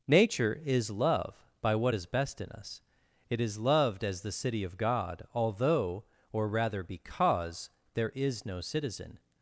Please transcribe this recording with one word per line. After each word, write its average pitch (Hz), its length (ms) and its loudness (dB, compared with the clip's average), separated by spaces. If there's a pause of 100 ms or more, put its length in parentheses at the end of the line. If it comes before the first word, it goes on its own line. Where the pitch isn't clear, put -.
Nature 139 580 4
is 127 240 2
love 113 460 0 (260)
by 110 140 2
what 117 200 2
is 92 120 -4
best 131 360 -4
in 95 100 -8
us. - 300 -16 (480)
It 117 120 0
is 107 180 -2
loved 127 440 2
as 95 180 -2
the 107 100 -6
city 113 320 -2
of 92 140 -6
God, 107 460 -2 (100)
although, 113 720 0 (280)
or 107 140 0
rather 107 360 0
because 87 880 -2 (240)
there 113 160 0
is 135 360 -2
no 92 140 -4
citizen. 131 580 -6 (240)